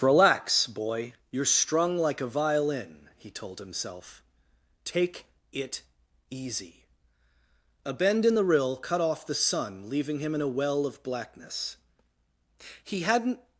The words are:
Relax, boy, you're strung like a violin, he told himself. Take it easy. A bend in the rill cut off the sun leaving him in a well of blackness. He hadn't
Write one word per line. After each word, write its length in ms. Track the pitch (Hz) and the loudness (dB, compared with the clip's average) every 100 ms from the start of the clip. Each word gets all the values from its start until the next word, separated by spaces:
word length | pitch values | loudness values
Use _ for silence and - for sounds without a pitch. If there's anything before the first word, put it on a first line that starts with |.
Relax, 640 | 131 147 190 - - - | 6 8 8 6 0 0
boy, 480 | - 107 107 113 120 - _ | 0 -4 -4 -4 -6 -12 _
you're 160 | 127 | -2
strung 520 | 139 - - 156 175 175 | 0 2 2 2 2 2
like 240 | 160 139 | 0 0
a 60 | 127 | -4
violin, 800 | 135 151 151 147 139 90 76 73 _ | -2 2 2 0 -2 -8 -16 -20 _
he 120 | 104 | -16
told 300 | - 104 92 | -12 -12 -10
himself. 640 | 98 87 104 90 - - _ _ _ _ _ _ | -10 -8 -8 -10 -16 -20 _ _ _ _ _ _
Take 420 | - 175 180 - - _ _ | -4 -2 -2 -4 -20 _ _
it 320 | 135 131 - _ _ _ _ _ | -10 -8 -10 _ _ _ _ _
easy. 540 | 131 131 110 87 - _ _ _ _ _ _ _ _ _ _ | -10 -6 -8 -10 -20 _ _ _ _ _ _ _ _ _ _
A 80 | 143 | -8
bend 320 | 131 190 220 | 2 2 6
in 100 | 226 | 4
the 100 | 220 | 4
rill 320 | 190 151 131 131 | 6 4 4 -2
cut 260 | - - | -2 0
off 240 | 165 156 - | 0 -2 -4
the 80 | |
sun 560 | 147 - 170 107 95 101 | 0 0 0 -4 -8 -4
leaving 280 | 143 139 147 | -4 -2 -4
him 160 | 151 | -2
in 60 | 151 | -2
a 80 | 147 | -2
well 380 | 127 143 143 139 | 0 0 0 -2
of 160 | - | -4
blackness. 760 | - 123 110 - 80 - - - _ _ _ _ _ _ _ _ - - | -6 -6 -8 -14 -12 -8 -8 -10 _ _ _ _ _ _ _ _ -20 -18
He 180 | - 196 | -6 -2
hadn't 400 | 185 240 240 240 _ | 2 2 2 -4 _